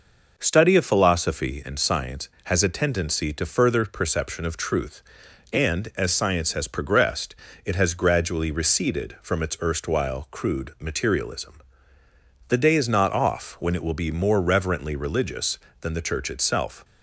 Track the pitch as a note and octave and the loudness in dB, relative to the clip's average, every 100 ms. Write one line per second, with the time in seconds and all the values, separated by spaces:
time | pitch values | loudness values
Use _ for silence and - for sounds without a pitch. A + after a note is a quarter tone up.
0 | _ _ _ _ - D#3 E3 F#3 - G2+ | _ _ _ _ 4 6 8 6 4 6
1 | F2+ F2 - D2+ C2 C#2 C2 C#2+ - E2 | 6 6 0 -2 -6 -6 -8 -4 -2 -2
2 | B1+ C2+ - _ - F2+ F#2+ - D3 G#2+ | -2 -10 -12 _ -2 2 2 0 -2 -2
3 | D2+ - D2+ D2 E2+ - B2 A#2 G#2+ - | -2 -2 -4 -4 -4 2 4 2 -2 -2
4 | E2 - - - E2+ - - F#2+ B1 - | -2 -2 -4 -6 -6 -6 -2 -2 -4 -14
5 | - - - - - C3 B2 E2+ A2 - | -20 -20 -20 -20 -6 -2 0 -2 -6 -4
6 | F#2 - G#2 F2 D#2+ - - - D2 A2 | -2 0 0 0 -2 -4 -4 -6 2 2
7 | A#1+ - - - - - - F2+ F#2 F2 | 2 -2 -10 -14 -20 -12 -6 0 0 2
8 | F2+ F2 E2 E2+ D#2+ D2+ D#2+ - D#3+ D#2 | 2 4 2 -2 -2 0 0 2 0 -2
9 | A1+ - - E2+ D#2 - E2+ D#2 - D#2 | -8 -14 -6 -4 -4 -2 -2 -2 0 0
10 | C2+ C2 - - A2 C#2 C2 - D#2 - | 0 -4 -10 -6 -2 -2 -6 -10 -8 -2
11 | A#2 F2 A1+ - - - - _ _ _ | 0 0 -2 -10 -12 -16 -20 _ _ _
12 | _ _ _ _ - B2 D3+ D#3+ A#2+ A2 | _ _ _ _ -2 2 4 4 2 2
13 | G2 A#2+ C3 - - - E2+ F2 E2 D#2 | 4 2 0 0 -12 -4 -2 0 -2 -2
14 | D#2+ E2 G2 G#2+ F2 G2 F#2 E2+ D2 C#2+ | -2 0 2 2 4 2 2 -4 -4 -4
15 | C#2+ G#2 C3 A#1+ - - - _ - E2 | -2 -2 -2 -4 -6 -6 -12 _ -6 -6
16 | - C2+ B1 B1 - G#2+ A#1 - - _ | -4 -4 -6 -2 0 0 -2 -10 -20 _